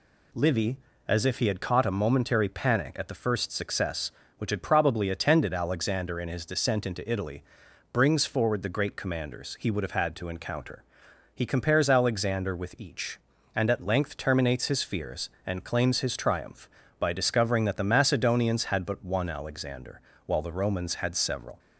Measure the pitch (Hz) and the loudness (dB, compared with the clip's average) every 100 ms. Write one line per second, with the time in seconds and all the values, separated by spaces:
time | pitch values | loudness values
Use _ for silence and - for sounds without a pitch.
0 | _ _ _ 117 151 113 110 135 _ _ | _ _ _ 0 2 4 0 -2 _ _
1 | - 107 123 - 110 95 - 123 110 95 | 0 2 2 2 0 0 0 2 2 2
2 | 107 131 120 117 101 - 131 110 80 - | 2 2 2 2 2 0 0 2 0 -8
3 | 82 92 123 120 - - - - 78 78 | -10 -6 -2 -2 -4 -6 -6 -2 -2 -2
4 | - _ _ _ 104 104 - 156 151 113 | -8 _ _ _ -4 -4 4 4 6 2
5 | 98 95 - 160 101 87 87 90 101 95 | 0 0 4 4 4 -2 -2 -2 -2 -2
6 | 87 85 85 85 - 92 - 110 98 90 | -2 -4 -4 -6 -6 -2 0 0 -2 -6
7 | 98 113 78 71 - - - - _ 120 | -4 -4 -4 -10 -16 -20 -20 -20 _ 2
8 | 139 156 - 135 113 104 95 92 101 - | 4 4 0 0 2 0 -2 -2 -2 -2
9 | 95 82 76 62 - - 120 104 95 101 | -6 -4 -6 -10 -14 -4 -2 -2 -2 -2
10 | 85 80 85 82 - 78 62 - _ _ | -2 -4 -8 -8 -6 -8 -8 -16 _ _
11 | - - _ - 127 131 156 156 139 131 | -20 -20 _ -6 0 0 4 4 6 4
12 | 123 107 98 95 95 87 90 - 92 - | 4 0 0 0 -2 -2 -6 -8 -14 -10
13 | - - _ _ _ - 110 120 90 120 | -10 -12 _ _ _ 0 2 2 2 2
14 | 147 - - 131 123 127 - 139 - 90 | 2 -2 2 4 4 0 -2 -4 -2 -6
15 | 67 - - _ - 92 - 120 127 123 | -6 -10 -12 _ -6 -6 -2 2 2 2
16 | 127 - - 87 53 - - - - _ | -2 -2 0 -2 -6 -16 -20 -20 -20 _
17 | 90 90 - 120 117 117 107 95 101 120 | -2 0 0 2 2 2 2 0 2 4
18 | 143 127 117 120 117 113 - 98 92 98 | 4 2 2 2 2 0 0 -2 -2 -8
19 | 92 92 87 73 78 76 71 67 60 - | -2 -2 -2 -4 -8 -10 -10 -10 -14 -18
20 | _ _ - 82 80 85 101 98 87 - | _ _ -2 -2 -2 -2 0 0 -2 -4
21 | 90 85 - 69 60 - _ | -4 -4 -4 -4 -8 -18 _